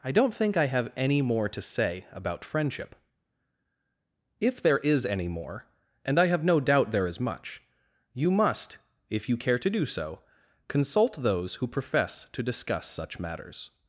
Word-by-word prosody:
I 130 - -3
don't 235 - +5
think 210 -4 +1
I 160 - +5
have 125 -3 -1
any 135 +2 +2
more 115 -5 +1
to 105 - -8
say 90 +2 -2
about - - -6
friendship. 155 -4 -3 1.4
If 250 +3 +1
there 140 - +4
is 145 -3 +2
any 95 -7 -2
more, 85 -1 -8 0.4
and 135 +5 +2
I 180 - +8
have 175 -3 +2
no 170 -2 +5
doubt 140 -4 +4
there 100 -4 +2
is 85 -1 -5
much, - - -5 0.5
you 155 +8 +1
must, 210 +2 +1 0.3
if 110 +1 -4
you 120 - +2
care 125 0 +1
to 190 - +1
do 205 -5 0
so, 80 - -6 0.5
consult 145 - +2
those 90 -6 0
who - - -3
profess - - -2
to - - -4
discuss - - -3
such - - -7
matters. 85 -2 -9
135 Hz, 175 wpm, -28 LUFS, 105-170 Hz, 1.4 s, I